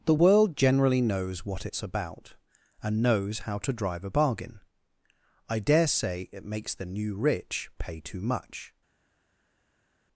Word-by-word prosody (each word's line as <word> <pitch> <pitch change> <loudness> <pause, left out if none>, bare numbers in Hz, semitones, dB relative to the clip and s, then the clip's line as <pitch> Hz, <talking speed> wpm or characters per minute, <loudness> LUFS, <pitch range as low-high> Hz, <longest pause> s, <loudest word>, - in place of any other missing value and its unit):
The 160 - +5
world 185 +3 +7
generally 135 -1 +4
knows 95 -6 -2
what 100 0 -6
it's 105 - -5
about, 100 -4 -7 0.5
and 110 +1 -1
knows 110 -3 +2
how 105 0 -5
to 120 +6 -2
drive 95 -5 -4
a 100 - -6
bargain. 120 -6 0 0.9
I 115 -1 -1
dare 155 +9 +5
say 90 -8 0
it 100 - -12
makes 105 +1 -5
the 95 - -9
new 105 +2 -5
rich 145 +9 -1
pay 80 -1 -9
too 85 +3 -9
much. 120 +6 -5
105 Hz, 150 wpm, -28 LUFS, 95-130 Hz, 0.9 s, world